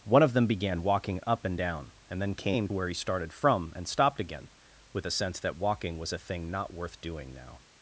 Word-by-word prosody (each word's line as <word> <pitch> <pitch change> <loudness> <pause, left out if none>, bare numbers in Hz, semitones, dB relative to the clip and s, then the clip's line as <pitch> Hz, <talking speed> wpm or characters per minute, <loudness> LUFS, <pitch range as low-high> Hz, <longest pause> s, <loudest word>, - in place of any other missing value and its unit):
One 130 +8 +9
of 145 -6 +6
them 125 -2 +6
began 95 -6 0
walking 100 -1 +1
up 115 0 +1
and 90 -2 -1
down, 85 -7 -3 0.2
and 90 +2 -5
then 100 0 -1
came 100 +1 0
where 95 -2 -1
he 85 - -4
started 85 -2 -2
from 85 -1 +3
and 90 -2 -9
stopped - - +4
again, - - -8 0.4
with - - -4
a - - -3
sense - - 0
that - - -2
walking 95 -5 -1
was 80 +2 -4
a 90 - -3
thing 90 -4 -7
not 95 0 -4
worth 85 -1 -9
doing 75 -6 -9
now. 65 -1 -17
90 Hz, 230 wpm, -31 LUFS, 85-100 Hz, 0.4 s, One